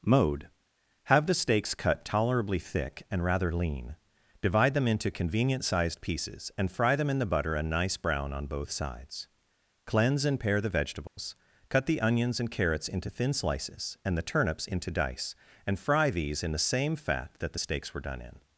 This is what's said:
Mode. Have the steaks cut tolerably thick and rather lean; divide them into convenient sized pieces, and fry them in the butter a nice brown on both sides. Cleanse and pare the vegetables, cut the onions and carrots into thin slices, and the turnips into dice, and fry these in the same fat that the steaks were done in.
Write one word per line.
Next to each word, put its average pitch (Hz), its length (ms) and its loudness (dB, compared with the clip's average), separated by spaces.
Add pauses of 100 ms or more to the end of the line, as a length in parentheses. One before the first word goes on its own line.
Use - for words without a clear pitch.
Mode. 90 440 4 (580)
Have 151 220 4
the 180 80 2
steaks - 400 0
cut - 280 0
tolerably 107 540 0
thick - 540 -4
and 90 120 0
rather 90 300 2
lean; 73 440 -2 (440)
divide 110 320 4
them 135 140 2
into 107 240 2
convenient 113 520 0
sized 85 380 0
pieces, - 560 -6
and 95 140 0
fry 123 240 2
them 147 140 0
in 135 100 0
the 123 60 0
butter 80 280 0
a 76 80 0
nice 80 360 0
brown 71 360 -2
on 69 140 -6
both 71 240 -6
sides. 65 560 -8 (580)
Cleanse 131 400 2
and 139 140 2
pare 101 220 2
the 107 80 -2
vegetables, - 680 -4 (340)
cut 135 160 2
the 160 160 0
onions 117 380 2
and 117 100 -2
carrots 82 380 0
into 90 240 -4
thin 131 220 -2
slices, - 680 -4
and 90 140 2
the 82 60 0
turnips 113 420 0
into 90 240 -4
dice, 76 460 -4 (320)
and 98 100 0
fry 151 320 2
these 76 320 -2
in 85 100 -2
the 78 60 0
same 139 380 0
fat 67 420 -4
that - 160 -6
the - 60 -6
steaks - 360 -4
were 76 80 -4
done 67 200 -8
in. 60 180 -16 (180)